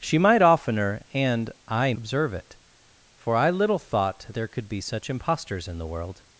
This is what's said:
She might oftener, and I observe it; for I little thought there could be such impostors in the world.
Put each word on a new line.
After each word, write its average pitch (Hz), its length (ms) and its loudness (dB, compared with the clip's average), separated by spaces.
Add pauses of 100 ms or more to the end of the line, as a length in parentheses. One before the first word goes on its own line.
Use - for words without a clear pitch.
She - 140 0
might 202 240 6
oftener, 110 640 4 (100)
and 123 380 0 (160)
I 123 280 0
observe 120 380 -4
it; - 220 -12 (640)
for 113 180 0
I 143 160 4
little 208 260 0
thought - 540 -2
there 113 140 -4
could 107 220 -8
be 101 120 -6
such - 300 -8
impostors 123 560 -6
in 85 100 -8
the 82 100 -8
world. 85 360 -8 (160)